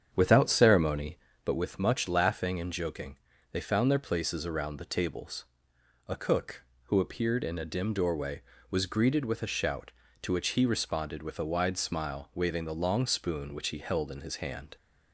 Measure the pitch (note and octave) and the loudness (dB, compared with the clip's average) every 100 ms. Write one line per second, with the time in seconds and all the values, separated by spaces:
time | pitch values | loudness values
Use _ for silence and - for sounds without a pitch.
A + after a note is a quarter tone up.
0 | _ - F#2 A#2 C3+ - A2+ F#2+ D#2+ D2 | _ 2 6 6 6 6 8 8 4 0
1 | D2 - _ _ - C#2 E2+ - G2 B2+ | -4 -8 _ _ -4 -2 -2 0 0 0
2 | - F2 F2+ - F2+ F2+ F2 F2 E2 - | 0 2 2 2 -4 -2 -4 -4 -6 -6
3 | C#2 C#2+ _ _ _ F#2 - G2+ B2+ C#3 | -12 -14 _ _ _ -6 0 2 2 0
4 | - F2 E2 E2 E2 D#2 D2+ D2 - - | 0 -2 -2 -4 -4 -4 -4 -6 -4 -2
5 | E2+ C#2+ - - - _ _ _ _ _ | -2 -4 -10 -14 -14 _ _ _ _ _
6 | - - - F#2+ - - _ _ _ G2 | -10 -6 0 0 0 -16 _ _ _ 0
7 | - - A2+ A#2+ G2 E2+ D#2 F2+ G2+ G2 | 0 -2 0 0 -2 -4 -4 -2 -2 0
8 | F2 D#2+ C#2+ C#2+ - - _ F#2+ F#2+ G#2+ | 0 0 -4 -8 -14 -20 _ -2 0 2
9 | B2 D3+ B2 A2 G#2+ - D#2 C#2 - _ | 4 2 -2 -4 -4 -2 -2 -4 -10 _
10 | _ _ - F2+ - - B2+ A2 - E2 | _ _ -2 0 0 2 2 2 -2 -2
11 | D#2 D2+ D#2 - D#2+ E2+ F2+ F#2 - E2 | -2 -6 -6 -4 -2 0 0 0 -4 -2
12 | D2+ C#2+ - F2+ F2 E2 D#2+ D#2+ F2+ G#2+ | -4 -6 -8 -2 0 0 -4 0 2 2
13 | B2+ - F2 D#2 C#2+ D2 - D2 - F2 | 0 -2 -2 -4 -6 -6 -6 -8 -2 -2
14 | D2+ C#2+ E2 - C#2+ A#1+ D2+ - _ _ | -2 -6 -10 -6 -6 -8 -12 -20 _ _
15 | _ | _